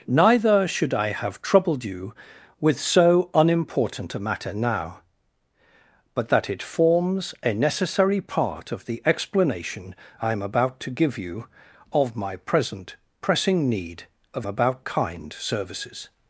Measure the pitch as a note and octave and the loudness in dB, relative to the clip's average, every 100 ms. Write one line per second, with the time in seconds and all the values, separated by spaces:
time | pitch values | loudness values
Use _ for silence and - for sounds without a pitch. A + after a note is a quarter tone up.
0 | - C3+ F#3+ - D#3 G2+ F#2 - C#3 B2 | 2 4 6 4 4 2 2 -2 0 0
1 | G#2+ G2+ G2+ - - F#3+ F3+ C3+ A2 F2+ | 0 -2 -6 -6 4 4 4 -2 -4 -8
2 | F#2+ - - - - _ D3+ C#3 - F#3 | -10 -14 -20 -20 -20 _ 0 0 4 6
3 | F3 F3 F3 D#3+ D#3+ E3+ E3 - A2 - | 8 6 4 4 4 4 0 0 -2 -2
4 | F#2 G#2+ G2+ - - G2+ A#2 G2+ E2 - | -8 -6 -4 -4 -6 -2 -2 -2 -4 -12
5 | _ _ _ _ _ _ _ _ _ _ | _ _ _ _ _ _ _ _ _ _
6 | _ - A2+ B2+ - F#2+ - - E3 E3+ | _ -6 2 0 2 -8 -6 2 4 4
7 | F3+ F#3+ - - A#2+ G#2 D3 - F3+ - | 0 -4 -6 -4 -2 0 -2 0 -2 2
8 | F#3+ G3+ - - A2+ D#2+ - G2+ - A#2 | 2 2 -2 -2 -2 -4 -10 -10 -8 -2
9 | D#3 E3+ - G3 E3+ F#2 - G#2+ F#2 - | 0 0 -2 0 2 0 -8 -10 -12 -16
10 | - - A2+ G#2+ G2+ A2+ B2+ - - B2+ | -20 -6 -2 -2 0 0 0 -2 -10 0
11 | D#3+ A#2 F2+ F#2 - _ - _ _ D3+ | 0 0 -8 -10 -12 _ -20 _ _ 0
12 | C3 A2+ G2 F#2+ - E3 A#2+ G2 F#2 - | 0 -2 -6 -8 0 0 0 -8 -14 -20
13 | _ _ - E3 - F#3 C3+ G#2+ E2+ E2+ | _ _ -2 0 2 2 2 0 -4 -12
14 | - _ _ C3+ G2+ G2+ B2 B2+ - D#3+ | -20 _ _ -8 -6 0 0 0 -4 -2
15 | G2 F2 - - - A2 F#2 G2+ - - | -2 -6 -14 -12 -6 -6 -6 -10 -12 -14
16 | - _ | -18 _